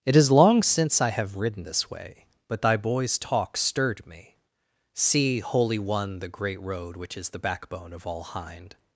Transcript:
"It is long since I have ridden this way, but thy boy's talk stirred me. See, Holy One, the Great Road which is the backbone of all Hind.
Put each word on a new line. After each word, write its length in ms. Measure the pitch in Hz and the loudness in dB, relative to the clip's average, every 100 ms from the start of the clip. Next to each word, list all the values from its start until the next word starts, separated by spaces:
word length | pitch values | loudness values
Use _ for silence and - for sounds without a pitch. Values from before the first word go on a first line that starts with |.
"It 120 | - | 6
is 160 | 147 139 | 6 8
long 320 | 135 185 233 | 8 8 8
since 360 | - - 160 - | 4 0 2 2
I 100 | 123 | 0
have 260 | 107 98 | -2 -4
ridden 260 | 98 113 104 | -2 -4 -4
this 300 | 82 - - | -4 -4 -4
way, 340 | 82 90 - _ _ _ | -12 -14 -18 _ _ _
but 160 | 110 | 0
thy 120 | 113 | 2
boy's 440 | 110 110 123 127 - | 2 0 -2 -2 -4
talk 360 | - 120 90 | -2 -2 -2
stirred 520 | - - - 131 101 - | -4 -4 0 -2 -4 -12
me. 300 | 82 - _ _ _ _ _ _ | -20 -20 _ _ _ _ _ _
See, 460 | - - 151 135 123 | -2 0 2 2 -2
Holy 360 | - 131 117 110 | 0 0 2 0
One, 420 | 101 104 101 92 | -2 -2 -4 -8
the 80 | 90 | -12
Great 320 | - 101 95 | -6 -6 -6
Road 380 | 95 95 87 82 | -8 -8 -8 -10
which 180 | 90 | -12
is 140 | - 95 | -10 -10
the 100 | 87 | -6
backbone 540 | 95 90 - 87 87 | -6 -6 -8 -12 -12
of 140 | 87 90 | -12 -10
all 160 | 85 | -10
Hind. 540 | 80 95 87 87 92 - _ | -8 -10 -10 -16 -18 -20 _